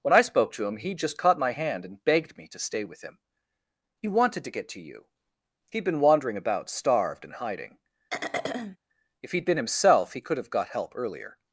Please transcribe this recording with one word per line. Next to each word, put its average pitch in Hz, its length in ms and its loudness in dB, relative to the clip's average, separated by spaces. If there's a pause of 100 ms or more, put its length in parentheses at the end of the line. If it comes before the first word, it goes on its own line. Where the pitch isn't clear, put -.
When 143 120 2
I 208 80 8
spoke 127 320 2
to 110 120 -4
him 107 120 -4
he 180 180 -6
just 226 220 -4
caught 180 200 4
my 127 140 0
hand 123 360 -6
and 95 200 -16
begged 156 320 2
me 82 120 -18
to - 100 -18
stay 107 260 -6
with 80 180 -16
him. - 160 -16 (840)
He 214 60 -6
wanted 208 380 0
to 123 60 -8
get - 180 -8
to 98 120 -14
you. 67 260 -18 (640)
He'd 220 140 -6
been 165 160 0
wandering 143 360 6
about, 95 320 -2
starved 95 560 0
and 76 100 -16
hiding. 95 440 -8 (1400)
If - 120 -10
he'd 180 120 -2
been 175 120 2
himself 117 560 4
he 127 80 -10
could 156 160 -4
have 123 140 -10
got 98 180 -2
help 98 260 -6
earlier. 107 440 -8 (140)